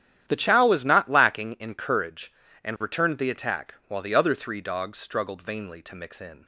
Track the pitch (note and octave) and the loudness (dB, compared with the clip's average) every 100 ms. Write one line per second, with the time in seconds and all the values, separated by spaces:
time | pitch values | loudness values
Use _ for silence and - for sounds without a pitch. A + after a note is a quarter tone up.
0 | _ _ _ C#3+ - A3+ B3 E3 C3 F3 | _ _ _ -2 4 6 6 4 4 4
1 | - C#3 A#2 - A2 A2+ A2 G#2+ - A#2 | 6 6 6 2 -10 -8 -10 -8 -2 -2
2 | E2 E2 - _ _ _ G#2+ A2 G#2+ - | -2 -10 -18 _ _ _ -10 -6 -6 0
3 | E3 C#3+ C3 A2+ B2 E2+ - - _ G2 | -2 0 -4 -2 -4 -4 -8 -20 _ -8
4 | G2+ A2+ E3 C3+ - G#2 F#2+ F2+ F#2+ G2+ | 2 2 4 -2 -4 -8 -6 -6 -6 -10
5 | - A2+ G2+ F#2 G2 G#2+ G2 E2+ - F#2 | -6 -4 -4 -8 -8 -8 -8 -14 -16 -14
6 | E2 - F2+ D2+ | -14 -14 -16 -16